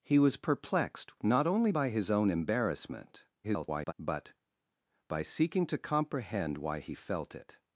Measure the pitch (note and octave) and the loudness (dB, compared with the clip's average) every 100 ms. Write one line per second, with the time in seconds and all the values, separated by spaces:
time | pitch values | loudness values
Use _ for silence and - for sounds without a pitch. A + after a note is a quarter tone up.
0 | - C#3+ C#3+ - - C#3+ - F#3 G2 - | 4 6 6 4 -2 -2 0 0 0 -6
1 | - _ G#2 B2 D3+ G#3 A#3 D#3 C3+ A2 | -16 _ 2 4 4 2 2 2 0 0
2 | F#2+ G#2 G#2 E2+ D#2+ A#2+ G#2+ C#2+ - A1 | 2 4 4 2 0 0 0 -2 -6 -12
3 | - - _ _ G#2 G2+ D2 D2+ D2+ - | -12 -20 _ _ -4 -4 -2 -4 -4 -6
4 | D#2 D2+ - _ _ _ _ _ _ _ | -6 -6 -8 _ _ _ _ _ _ _
5 | _ D#2 D#2 - E3 F#3 F3 D3+ - D3+ | _ -6 -4 -2 0 0 -2 -4 -2 -2
6 | D3+ C#3 A2 G#2+ D#2 C#2+ D2+ D2+ D2+ C#2+ | -2 -4 -4 -2 -2 -2 -4 -6 -6 -12
7 | - F2+ D2 C#2 - - _ | -6 -6 -6 -12 -16 -20 _